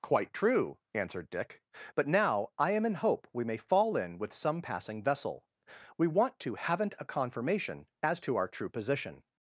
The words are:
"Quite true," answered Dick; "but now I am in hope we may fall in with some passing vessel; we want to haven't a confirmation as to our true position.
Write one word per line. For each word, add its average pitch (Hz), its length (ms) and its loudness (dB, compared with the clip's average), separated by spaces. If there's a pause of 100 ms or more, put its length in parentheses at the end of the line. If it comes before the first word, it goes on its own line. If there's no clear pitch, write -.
"Quite 110 300 2
true," 190 460 2 (160)
answered 92 340 -4
Dick; - 320 -6 (320)
"but - 140 2
now 151 500 2
I 160 140 4
am 220 140 2
in 220 80 0
hope 175 400 0
we 120 100 -2
may 113 140 -2
fall 196 400 2
in 87 200 -2
with 101 140 -4
some 160 300 -2
passing 110 420 -6
vessel; 117 460 -2 (480)
we 165 100 4
want 202 320 2
to 113 160 -4
haven't 185 460 -2
a 139 40 -8
confirmation 127 840 -2 (120)
as 160 200 0
to 127 160 0
our 92 100 2
true 95 220 -6
position. 107 560 -4 (180)